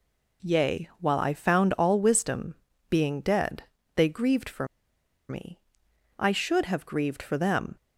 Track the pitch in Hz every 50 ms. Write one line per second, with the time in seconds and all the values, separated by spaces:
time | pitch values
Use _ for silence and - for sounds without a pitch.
0 | _ _ _ _ _ _ _ _ - 170 170 160 143 135 180 - 165 - - _
1 | 175 151 143 147 - 139 151 - - 180 175 180 196 190 - - 170 175 202 208
2 | 196 220 233 - - - 120 - - - - _ _ _ _ _ _ _ - 160
3 | 156 143 143 143 135 - 202 202 - - - - - _ _ _ _ _ _ -
4 | 160 156 156 - 233 262 269 240 - - - - 135 131 _ _ _ _ _ _
5 | _ _ _ _ _ - 131 - - - 175 _ _ _ _ _ _ _ _ _
6 | _ _ _ - - 202 196 - - - 330 370 - 180 190 151 - - 156 151
7 | 147 143 139 - - - 151 143 170 196 180 123 - - - _ _ _ _